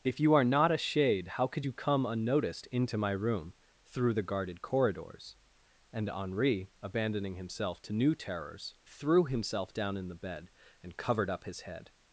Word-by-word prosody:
"If 130 +1 -1
you 155 0 +6
are 150 -3 +8
not 145 +7 +6
a 160 - +3
shade, 130 - +2
how 125 +6 0
could 140 +2 -4
you 135 - -2
come 140 0 +1
unnoticed 115 +6 0
into 125 -2 -1
my 105 -1 0
room, 100 -4 -2 0.3
through 120 -2 +1
the 110 -1 0
guarded 90 -2 -4
corridors?" 130 0 -1 0.6
And 105 -2 -3
Henri, 95 +1 -1
abandoning 105 -2 -3
himself 90 -1 -6
to - - -9
new 135 +9 +4
terrors, 90 - -8
threw 170 +4 +4
himself 115 -8 -3
down 100 -3 -3
in 95 -1 -7
the 90 - -10
bed 85 -1 -10 0.3
and 90 0 -15
covered 110 -5 0
up 95 - -4
his - - -9
head. - - -13
110 Hz, 180 wpm, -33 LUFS, 95-130 Hz, 0.6 s, are